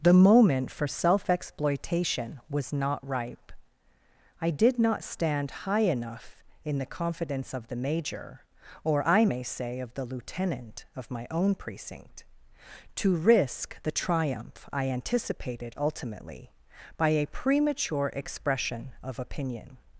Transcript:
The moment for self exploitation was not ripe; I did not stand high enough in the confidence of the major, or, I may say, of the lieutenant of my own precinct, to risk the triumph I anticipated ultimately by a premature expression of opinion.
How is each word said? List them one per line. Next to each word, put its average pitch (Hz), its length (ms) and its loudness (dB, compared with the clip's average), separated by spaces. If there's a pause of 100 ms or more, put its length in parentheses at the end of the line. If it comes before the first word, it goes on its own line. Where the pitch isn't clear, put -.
The 175 100 8
moment 185 580 8
for - 160 -2
self 175 420 2
exploitation 147 1080 -2 (100)
was 143 240 -2
not 139 340 -2
ripe; 123 440 -6 (920)
I 170 80 2
did 226 300 4
not 226 240 2
stand 147 480 -2 (180)
high 214 160 2
enough 117 560 -4 (220)
in 143 160 -2
the 135 80 -6
confidence 156 680 -6
of 120 140 -8
the 127 80 -6
major, 131 680 -6 (400)
or, 147 240 2
I 202 200 6
may 127 180 2
say, 123 380 -6
of 123 160 -8
the 135 100 -4
lieutenant 127 800 -6 (100)
of - 140 -10
my 120 220 -6
own 190 240 2
precinct, - 680 -14 (680)
to 190 220 2
risk 165 680 2
the 156 80 -2
triumph 156 840 -2
I 135 160 -2
anticipated 127 920 -4
ultimately 131 760 -6 (460)
by 156 100 2
a 156 160 2
premature 269 920 0
expression 123 760 -4 (100)
of 127 160 -8
opinion. 127 600 -6 (220)